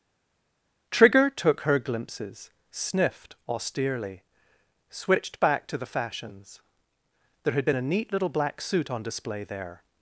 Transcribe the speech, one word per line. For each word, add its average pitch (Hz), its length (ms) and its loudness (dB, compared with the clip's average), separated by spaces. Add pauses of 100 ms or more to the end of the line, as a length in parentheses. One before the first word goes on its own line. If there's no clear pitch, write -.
(880)
Trigger 262 400 6
took - 320 0
her 143 160 2
glimpses, 117 720 -6 (200)
sniffed - 680 -4 (100)
austerely, 117 760 -4 (680)
switched - 500 0
back 151 280 2
to 135 100 -6
the 120 80 -6
fashions. 107 760 -8 (840)
There 139 100 0
had 135 120 0
been 139 120 2
a 127 80 0
neat 175 300 -2
little 190 180 0
black 143 320 -2
suit 165 300 -2
on 113 120 -4
display 104 400 -6
there. 95 400 -8 (180)